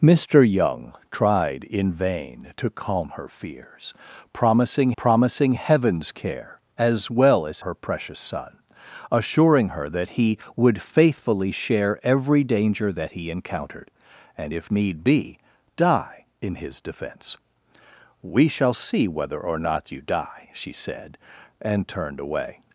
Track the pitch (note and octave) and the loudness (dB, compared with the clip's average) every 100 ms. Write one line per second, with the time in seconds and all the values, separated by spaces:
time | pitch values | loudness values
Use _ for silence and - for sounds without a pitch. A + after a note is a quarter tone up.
0 | D3+ E3+ - D#3 A#2+ F#2+ D#2 B1 A#1 - | 8 6 6 6 6 4 0 -2 -14 -20
1 | _ - G#2 G2+ D#2 C2+ - G#2 G2 E2 | _ 0 2 2 0 -4 -6 -2 -2 0
2 | F#2 F2 C2+ B1+ B1+ - A#2+ - - F#2+ | -4 -4 -10 -16 -20 -6 -6 -6 -4 -4
3 | D#2 - C#2 - F2+ C2 B1 - - - | -4 -10 -14 -12 -14 -14 -20 -20 -20 -20
4 | - - _ - A#2 A2+ A#2+ - C3 A2+ | -20 -20 _ 0 4 4 2 0 0 2
5 | B2 A2+ B2 - C#3 A#2+ - D3+ A#2+ E2+ | 2 4 4 2 0 0 2 2 4 0
6 | - - G2 B1+ - - _ - A#2 A2+ | -6 -8 -8 -8 -12 -20 _ -2 0 0
7 | - A#2+ C#3 A2 D#2 D2+ F#2 E2+ - F2+ | -2 4 6 6 0 -8 -10 -8 -6 -6
8 | - D#2 - D2+ - _ _ _ - - | -8 -14 -10 -12 -12 _ _ _ -20 -20
9 | - A#2+ A2 - D#3+ C#3+ G2 - D2 F2 | -2 -2 0 4 6 4 2 -4 -6 -4
10 | F2+ - A2+ G#2+ - - B2 G#2 - - | -4 0 0 0 -8 2 2 2 0 4
11 | E3 - - G2+ F#2+ - - G#2+ G2+ G#2 | 4 2 -2 -2 -2 -4 -2 0 0 -2
12 | A#2+ C3+ C3 D3 C3 G#2+ G#2+ G2+ G#2+ E2 | 0 0 2 0 2 0 0 0 -4 -4
13 | D#2 F2+ E2 F2 - E2+ D2 - - _ | -8 -8 -8 -8 -6 -8 -8 -14 -20 _
14 | _ - - - D2+ E2+ - G#2 G#2 D#2+ | _ -20 -20 -12 -8 -8 -2 0 0 0
15 | F#2 D3 - - _ _ _ - F3 B2 | 0 0 -2 -16 _ _ _ 0 2 2
16 | - - _ _ G2+ D#2 D2 - - - | -2 -18 _ _ -8 -6 -10 -10 -14 -10
17 | - - - - _ _ _ _ _ - | -12 -12 -16 -16 _ _ _ _ _ -20
18 | _ _ F#2 F#2 D3+ - B2+ A#2+ - A3 | _ _ -2 2 2 2 0 0 -4 -2
19 | G#2 D2+ C#2+ D2+ F2 D#2+ E2 D#2+ - C#2 | 0 -2 -6 -6 -4 -4 -2 -4 -6 -16
20 | - E2+ - - - - - - - C2 | -4 -4 -4 -14 -20 -16 -14 -12 -12 -12
21 | - D2 - - - _ G#2+ G#2 F#2 F#2+ | -14 -20 -20 -20 -20 _ -2 -2 -2 -6
22 | D2+ C#2 C#2+ D2+ B1+ - _ | -8 -8 -6 -6 -6 -14 _